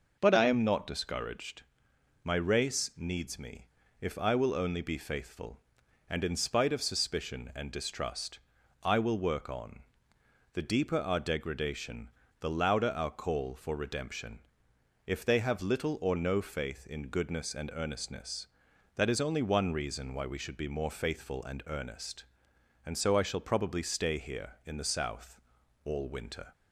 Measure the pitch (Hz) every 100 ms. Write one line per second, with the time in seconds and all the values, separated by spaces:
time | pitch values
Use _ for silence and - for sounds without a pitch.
0 | _ _ 202 113 120 123 110 98 - 69
1 | - 62 58 60 - - - _ _ _
2 | _ _ 87 87 87 110 131 - - -
3 | 85 90 82 - 64 - - _ _ _
4 | 92 - 98 123 131 76 90 87 82 78
5 | - 73 67 - 57 - _ _ _ _
6 | _ 87 90 87 - 117 139 143 - 92
7 | - 82 - 65 60 - 73 69 - -
8 | 65 - - - _ _ _ _ 87 110
9 | 113 110 90 76 - 64 55 - - _
10 | _ _ _ _ _ - 82 117 151 165
11 | 80 87 76 80 82 73 76 69 - 58
12 | 55 _ _ _ 80 82 90 107 117 78
13 | 78 - - 76 65 65 - 73 69 73
14 | 62 - 57 60 - _ _ _ _ _
15 | - 92 - 117 120 110 92 127 156 151
16 | 92 85 87 98 - - 69 67 - 76
17 | 69 90 80 82 - - 76 80 80 71
18 | - - - - - _ _ _ _ -
19 | 107 117 147 160 107 101 95 78 71 65
20 | 65 65 67 71 - 69 73 73 78 -
21 | 82 78 - 65 64 67 - 76 62 57
22 | - - - _ _ _ _ _ 80 82
23 | 104 101 95 92 - 110 101 87 82 -
24 | 85 76 - 64 50 - - 76 71 -
25 | 64 57 - - _ _ _ _ 73 73
26 | 67 65 57 - 50 _ _